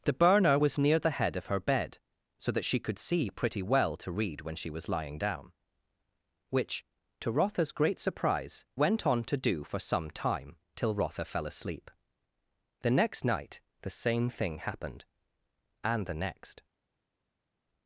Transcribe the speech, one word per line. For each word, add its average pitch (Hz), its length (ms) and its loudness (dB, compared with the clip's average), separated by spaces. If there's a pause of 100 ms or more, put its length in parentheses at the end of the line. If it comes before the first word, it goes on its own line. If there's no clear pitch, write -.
The 139 100 2
burner 175 440 6
was 147 240 4
near 147 200 6
the 156 200 0
head 90 160 2
of 90 120 -4
her 98 120 2
bed, 120 400 0 (400)
so - 140 -2
that 104 120 0
she 127 140 0
could 107 200 -4
see 156 320 0
pretty 107 320 -2
well 98 340 2
to - 160 -8
read 87 300 -4
when 80 120 -6
she 82 160 -6
was 80 180 -6
lying 78 300 -4
down; 82 320 -4 (1000)
which - 340 -2 (340)
to 117 140 -2
Rotha's 165 400 0
great 156 260 2
surprise 82 760 -2
went 170 320 2
on 120 180 2
to 139 120 -2
do 87 280 0
for - 140 -6
some 82 320 -2
time 73 460 -4 (180)
till 110 200 0
Rotha 85 300 0
fell 78 220 -4
asleep. - 440 -6 (920)
The 120 80 2
next 165 340 2
night 90 380 -2 (180)
the - 80 -6
same 120 400 0
thing 85 300 -4
happened, - 480 -8 (760)
and 110 220 0
the 80 160 -4
next. - 400 -8 (1300)